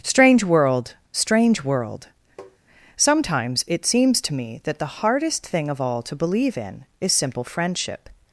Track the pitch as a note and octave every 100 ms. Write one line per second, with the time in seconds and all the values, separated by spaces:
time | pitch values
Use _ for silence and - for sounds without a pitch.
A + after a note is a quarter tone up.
0 | - - C4 B3 F#3+ E3 C#3 B2+ A#2+ -
1 | _ - - A3 A#3 G#3+ C3+ C3+ A2 G#2
2 | - _ _ - - _ _ _ _ -
3 | - D#4 C#4+ D3 A#2 B2+ - E3+ - A#3+
4 | C4 A#3+ - C#3 A2+ A#2 - D3+ D3+ -
5 | G#3+ C4+ D#4+ - - E3+ D3 C#3 B2+ A#2+
6 | - C#3+ E3 G#3 C4+ C3 G2+ G#2+ C3+ _
7 | F#3+ - C#3 B2 A#2+ - F3 F3 - -
8 | - - _